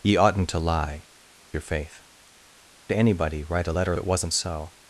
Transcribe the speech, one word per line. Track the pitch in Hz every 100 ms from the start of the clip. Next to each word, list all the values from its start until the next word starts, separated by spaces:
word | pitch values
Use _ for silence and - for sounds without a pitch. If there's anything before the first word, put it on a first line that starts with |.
"Ye | 101 95
oughtn't | 101 95 87
to | 87
lie. | 82 82 76 76 - - - - -
Your | 85
faith. | - 80 73 - - - - - - - - - -
Anybody | 104 113 95 78 78
write | 73 87 85
a |
letter | 85 92 82
it |
wasn't | - 90 87
so?" | - 92 80 78 -